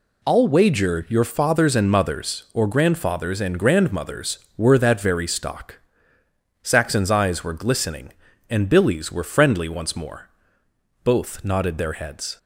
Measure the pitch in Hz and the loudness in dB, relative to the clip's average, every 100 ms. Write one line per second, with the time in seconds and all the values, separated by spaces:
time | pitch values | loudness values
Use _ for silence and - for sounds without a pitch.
0 | _ _ - 196 240 147 214 113 95 85 | _ _ 0 2 4 4 4 2 0 -2
1 | 82 113 117 - 151 160 156 120 101 101 | 0 0 0 0 0 2 2 2 2 2
2 | 80 69 - - - 113 107 131 165 165 | 0 -4 -8 -10 -8 -2 0 2 0 0
3 | 92 85 87 95 95 90 107 185 170 92 | -2 -4 -4 -4 -4 0 2 2 2 -2
4 | 67 - - - _ - 113 135 120 110 | -6 -8 -8 -10 _ 2 4 6 4 2
5 | 98 87 85 - 78 - - - _ _ | 0 -2 -2 -6 -8 -12 -18 -20 _ _
6 | _ _ _ _ _ _ - 120 117 110 | _ _ _ _ _ _ 2 2 2 -2
7 | 95 104 98 85 87 82 107 127 - 73 | 2 2 0 -2 -8 -6 -4 -2 -4 -10
8 | 60 _ _ _ _ 113 98 175 175 80 | -18 _ _ _ _ -2 4 4 4 -2
9 | 80 85 85 - 147 90 82 82 80 - | -6 -8 -2 2 2 2 -4 -6 -8 -8
10 | 76 - - _ _ _ _ _ _ _ | -10 -12 -20 _ _ _ _ _ _ _
11 | 123 120 - - 101 95 90 80 80 78 | 0 0 -2 -10 -4 -2 -2 -4 -6 -6
12 | 78 71 - - | -12 -12 -14 -14